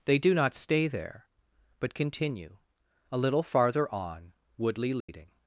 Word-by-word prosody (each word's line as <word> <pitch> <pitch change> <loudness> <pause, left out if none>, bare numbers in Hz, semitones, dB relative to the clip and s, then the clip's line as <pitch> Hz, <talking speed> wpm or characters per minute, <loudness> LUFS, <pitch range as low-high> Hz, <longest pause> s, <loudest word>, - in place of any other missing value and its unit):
They 140 0 +6
do 180 +6 +5
not 135 -7 +3
stay 155 0 +3
there; 135 -5 -9 0.5
but - - -4
continue 140 - -4 0.5
a 125 - -3
little 135 +5 +2
farther 125 -2 +2
on, 85 -3 -8 0.2
Woodley 115 +3 -1
leading. 85 -8 -10
125 Hz, 145 wpm, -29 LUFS, 100-145 Hz, 0.5 s, They